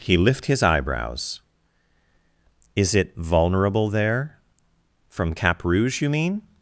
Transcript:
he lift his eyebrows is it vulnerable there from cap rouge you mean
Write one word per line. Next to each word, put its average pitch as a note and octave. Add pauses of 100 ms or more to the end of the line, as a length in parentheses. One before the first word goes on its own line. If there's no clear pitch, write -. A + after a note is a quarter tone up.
he F#2
lift G#2+
his C#3
eyebrows C2 (1300)
is G2+
it F#2+
vulnerable F#2
there A2 (680)
from E2
cap E2+
rouge G#2
you D3
mean E3+ (180)